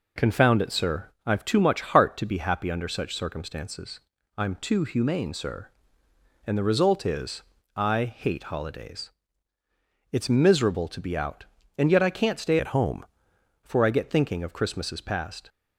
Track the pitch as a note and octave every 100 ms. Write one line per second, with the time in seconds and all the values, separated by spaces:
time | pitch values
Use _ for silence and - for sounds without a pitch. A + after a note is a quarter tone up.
0 | _ - A2+ - B2+ A2 - - F#2 D#2+
1 | - _ - G#2 - G#3+ E3+ - - D3+
2 | G#2 - G#2 F#2 F#2+ F2 F2+ E2+ F2 -
3 | - - F2 E2 D#2 D#2+ - - F2+ -
4 | _ _ _ - G#2 F#2 - G#3 D3+ B2
5 | B2 E3 F2+ D2 C#2 G#1+ - _ _ _
6 | _ _ _ _ - G#2 G2+ A2 F#3 F#3+
7 | G2 C#2+ C2 - _ _ _ - G#2 A2+
8 | A#2+ - A#2+ D#2 - D#2 D#2 - A1 -
9 | - _ _ _ _ _ _ _ _ _
10 | _ B2 - B2 F3 E3+ A2 F2 E2 -
11 | F2+ E2+ D2 - - _ _ - D3+ F3+
12 | F#3 - A3 F#3 - D#3+ - C#3 F#2+ -
13 | - _ _ _ _ _ _ B2 A2+ A#2
14 | - D#3+ C#3+ F2 E2+ - A2 - - F2+
15 | - G2 D#2+ - - _ _